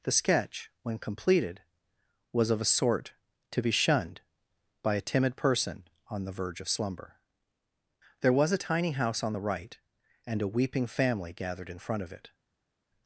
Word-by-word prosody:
The -, -, -2 dB
sketch -, -, +3 dB
when 115 Hz, -1 st, -4 dB
completed 110 Hz, -, +1 dB, 0.7 s
was 115 Hz, -1 st, +3 dB
of 115 Hz, -2 st, +2 dB
a 115 Hz, -, +5 dB
sort -, -, +3 dB, 0.4 s
to -, -, 0 dB
be -, -, 0 dB
shunned -, -, +3 dB, 0.6 s
by 105 Hz, -1 st, +1 dB
a 100 Hz, -, -1 dB
timid 130 Hz, +2 st, +1 dB
person 125 Hz, -, 0 dB, 0.2 s
on 105 Hz, -4 st, -6 dB
the 95 Hz, -, -6 dB
verge 90 Hz, -2 st, -6 dB
of 95 Hz, 0 st, -7 dB
slumber. 100 Hz, -3 st, -3 dB, 1.0 s
There 130 Hz, -, +6 dB
was 145 Hz, +5 st, +4 dB
a 195 Hz, -, 0 dB
tiny 165 Hz, +1 st, +1 dB
house 115 Hz, -5 st, -1 dB
on 110 Hz, -2 st, -2 dB
the 100 Hz, -, -4 dB
right, 95 Hz, -4 st, -4 dB, 0.5 s
and 110 Hz, -3 st, -3 dB
a 105 Hz, -, 0 dB
weeping 125 Hz, +5 st, 0 dB
family 115 Hz, -8 st, 0 dB
gathered 90 Hz, -1 st, -7 dB
in 90 Hz, 0 st, -11 dB
front 110 Hz, 0 st, -4 dB
of 85 Hz, -, -12 dB
it. -, -, -17 dB
110 Hz, 170 wpm, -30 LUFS, 95-130 Hz, 1.0 s, There